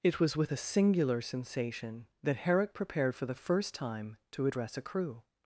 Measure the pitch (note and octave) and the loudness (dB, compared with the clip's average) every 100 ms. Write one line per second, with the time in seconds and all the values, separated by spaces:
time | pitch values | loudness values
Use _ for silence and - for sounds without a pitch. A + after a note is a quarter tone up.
0 | F3+ - D#3+ D3+ D3+ C3+ - G3+ G3+ F3+ | 2 4 2 2 0 -2 0 4 6 6
1 | C#3 A#2+ - B2+ B2+ - A#2+ - A2+ A2+ | 4 0 -2 -6 -4 -2 -2 -4 -8 -10
2 | A#2 _ D3 C3+ F3+ F3+ G#3 - G3 D#3+ | -14 _ -2 0 4 4 2 -4 -4 0
3 | C3 - B2+ B2+ - F3+ G3+ - B2+ A2 | 0 0 -6 -6 0 0 0 -6 -6 -6
4 | G#2+ G#2+ _ - C#3 B2+ A2+ - - F#3+ | -8 -12 _ -2 0 0 -4 -8 -6 -4
5 | F3 A#2 _ _ | -4 -8 _ _